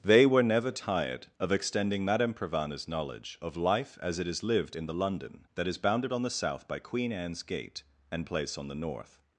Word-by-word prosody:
They 115 +5 +11
were 130 -2 +8
never 115 +2 +3
tired 65 - -2
of - - -1
extending 100 -1 +1
Madame 110 +4 +3
Provana's 80 - -3
knowledge 80 -3 -6
of - - -7
life - - +1
as 85 -1 -2
it 90 -1 -2
is 85 -2 -2
lived - - +1
in 80 - -6
the 80 - -6
London 95 -3 -3
that 85 - -1
is 90 -2 -1
bounded 120 +6 +2
on 125 0 0
the 125 - 0
south 125 +1 -2
by - - -4
Queen 120 0 -2
Anne's 85 -4 -5
Gate 85 - -7 0.3
and 85 +1 -4
Place - - -3
on 70 -1 -8
the 70 - -8
north. 80 0 -7
90 Hz, 210 wpm, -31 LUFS, 80-115 Hz, 0.3 s, They